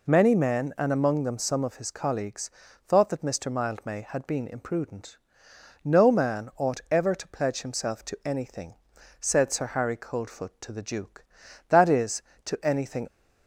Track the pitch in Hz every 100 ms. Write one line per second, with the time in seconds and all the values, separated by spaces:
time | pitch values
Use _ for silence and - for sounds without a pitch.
0 | - 147 220 220 131 120 139 - 143 135
1 | 143 147 127 120 - 139 131 - 117 -
2 | 143 120 104 - - _ - _ _ 185
3 | 208 170 147 127 135 127 117 110 113 104
4 | - 139 - 151 117 - - 175 147 101
5 | - - _ _ - - - _ 147 165
6 | 226 220 127 107 113 - 135 123 - 165
7 | 180 180 - - 135 - 127 - 120 110
8 | - - 147 139 123 - 85 - _ _
9 | - _ - 156 131 - 127 135 120 117
10 | - 123 113 - 92 _ - 110 101 113
11 | 95 - _ _ - - _ 165 175 135
12 | 110 - _ _ - - 151 139 135 127
13 | 120 _ _ _